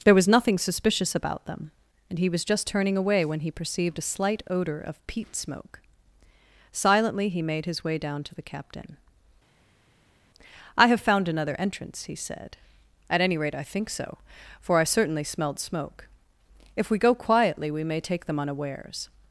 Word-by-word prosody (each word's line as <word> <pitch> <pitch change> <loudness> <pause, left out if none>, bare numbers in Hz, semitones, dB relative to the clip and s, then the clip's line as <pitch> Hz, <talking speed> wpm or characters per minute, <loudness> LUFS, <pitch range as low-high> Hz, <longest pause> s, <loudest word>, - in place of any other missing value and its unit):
There 205 -1 +10
was 190 0 +6
nothing 230 -1 +6
suspicious 185 +1 +1
about 175 - -4
them, 165 -4 -10 0.4
and 180 - -6
he 185 +2 +2
was 175 -1 -1
just 210 -1 +1
turning 195 -1 +1
away 195 -1 +3
when 155 0 -3
he 160 0 -4
perceived 170 +1 -3
a 165 - -3
slight 200 +2 -1
odor 180 -5 -2
of 155 -1 -12
peat 225 -2 -8
smoke. - - -8 0.9
Silently 205 0 +3
he 175 -4 -3
made 155 0 -3
his 170 -3 -4
way 160 -1 -2
down 145 -1 -6
to 175 - -13
the 170 - -13
captain. - - -14 1.8
"I 235 - +10
have 240 -1 +5
found 200 -5 +3
another 155 -3 -2
entrance," 190 +2 -5
he - - -10
said. - - -10 0.5
"At 175 - +3
any 180 -2 +3
rate 150 0 -2
I - - -6
think 200 +8 -5
so; - - -7 0.4
for 175 -2 +3
I - - +6
certainly 160 -4 +2
smelled 150 -1 -4
smoke. - - -7 0.7
If 215 - -2
we 220 - +3
go 240 +4 +6
quietly 225 -11 +2
we 155 +1 -4
may 160 0 -2
take 175 0 -4
them 155 -3 -3
unawares." 145 -1 -6
175 Hz, 175 wpm, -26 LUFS, 155-205 Hz, 1.8 s, There